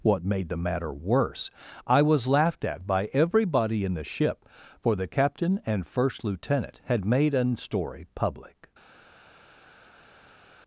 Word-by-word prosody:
What 105 -6 +3
made 95 -3 -2
the 90 - -4
matter 85 -2 -3
worse, 100 - 0 0.3
I 125 +4 +6
was 150 -4 +3
laughed 150 +5 +3
at 90 - -6
by 95 0 +1
everybody 140 - +3
in 95 -1 -1
the 80 -3 -5
ship, - - -2 0.4
for 115 - +2
the 95 -1 -4
captain 155 - +1
and 105 -5 -2
first 125 0 -1
lieutenant 110 +7 -3
had 120 -7 0
made 140 +7 +3
an 125 -2 +2
story - - -5
public." - - -5
115 Hz, 140 wpm, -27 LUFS, 95-140 Hz, 0.4 s, I